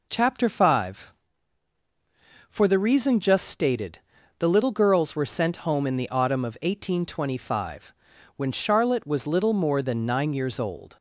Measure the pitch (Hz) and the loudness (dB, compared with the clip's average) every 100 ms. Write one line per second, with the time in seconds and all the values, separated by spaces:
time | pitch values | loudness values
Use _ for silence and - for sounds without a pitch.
0 | _ - 240 - 233 - 180 127 92 98 | _ 0 0 2 -2 4 4 4 -2 -10
1 | - _ _ _ _ _ _ _ _ _ | -20 _ _ _ _ _ _ _ _ _
2 | _ _ _ - _ - 202 190 214 269 | _ _ _ -20 _ 0 2 4 4 2
3 | 269 233 190 190 - - 147 117 95 - | 2 2 4 2 0 -2 0 0 -4 -10
4 | _ _ _ _ 170 196 254 220 208 185 | _ _ _ _ 2 2 2 2 4 4
5 | 156 156 143 - 165 170 170 147 139 127 | 2 -4 -4 -2 -2 -2 -2 0 0 -2
6 | 127 131 127 131 120 107 170 202 - 180 | -2 0 0 0 -4 -4 -6 -4 -4 -4
7 | 175 - 139 127 - 110 87 71 - _ | -4 -4 -4 -4 -4 -4 -4 -10 -18 _
8 | _ - - - 139 - - 214 240 247 | _ -20 -20 -6 -4 -4 0 2 2 -2
9 | 147 147 147 170 220 208 156 139 131 117 | -2 -4 0 0 2 0 0 0 0 -2
10 | 117 127 151 139 131 120 110 85 92 - | 0 0 0 -2 -4 -4 -6 -6 -16 -20